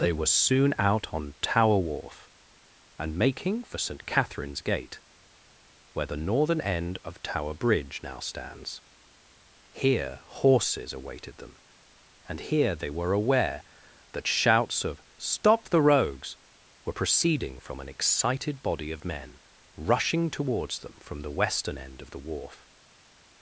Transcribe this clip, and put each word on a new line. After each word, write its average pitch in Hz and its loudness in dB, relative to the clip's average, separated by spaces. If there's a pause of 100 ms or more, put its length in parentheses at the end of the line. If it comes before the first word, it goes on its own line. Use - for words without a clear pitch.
They 87 2
were 78 2
soon 135 4
out 101 2
on 73 -4
Tower 110 6
Wharf 73 -4 (680)
and 78 -2
making 139 0
for - -10
Saint - -8
Catherine's 71 -2
Gate 78 -4 (880)
(where 73 -2
the 73 -6
northern 135 0
end 87 -2
of 85 -12
Tower 76 -4
Bridge 80 0
now 65 -10
stands). - -12 (920)
Here 82 0
horses - 2
awaited 65 -12
them, - -16 (720)
and 78 -6
here 127 2
they 76 -6
were 85 0
aware 104 2 (520)
that 87 -6
shouts - 2
of 76 -6 (160)
"Stop - 2
the 165 4
rogues!" 113 2 (480)
were 85 -4
proceeding 85 0
from 67 -10
an 67 -10
excited 135 0
body 78 -2
of 78 -6
men 69 -6 (360)
rushing 120 2
towards 117 -2
them - -14
from 73 -10
the 73 -6
western 90 0
end 65 -12
of 69 -16
the 71 -10
Wharf. 73 -10 (720)